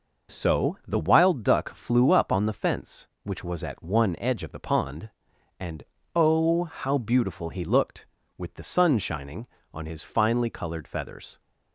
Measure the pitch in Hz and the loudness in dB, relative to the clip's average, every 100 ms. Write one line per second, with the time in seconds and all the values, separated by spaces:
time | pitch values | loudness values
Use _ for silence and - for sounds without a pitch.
0 | _ _ _ - 90 76 117 190 - 107 | _ _ _ -2 2 2 0 -4 -4 -2
1 | 78 123 185 147 110 98 - - - 120 | 4 6 6 2 2 2 0 -14 0 4
2 | 127 175 - 98 107 104 180 73 - - | 4 4 2 0 0 0 -2 -2 -6 -16
3 | - _ 107 95 87 87 78 - 82 107 | -16 _ -8 -6 -4 -4 -6 -8 0 2
4 | 110 82 120 120 - 78 - 139 69 73 | 2 0 -2 -4 -6 -10 -2 -2 -2 -8
5 | 107 _ _ _ _ _ 90 80 - _ | -12 _ _ _ _ _ -8 -8 -12 _
6 | _ 170 156 160 160 170 170 - 135 143 | _ 2 2 4 2 0 -2 -6 -2 -2
7 | 107 127 98 - 82 90 85 127 - - | 2 2 2 -4 -6 -4 2 2 2 -8
8 | - _ _ - 87 - - - 175 120 | -20 _ _ -10 -10 -8 -4 2 4 2
9 | - 73 69 80 120 _ _ - 80 80 | 0 -6 -6 -10 -12 _ _ -8 -6 -8
10 | - - 110 120 120 - 85 82 78 82 | -4 0 2 2 -2 -4 -6 -6 -6 -8
11 | 69 50 - - _ _ _ | -8 -12 -16 -18 _ _ _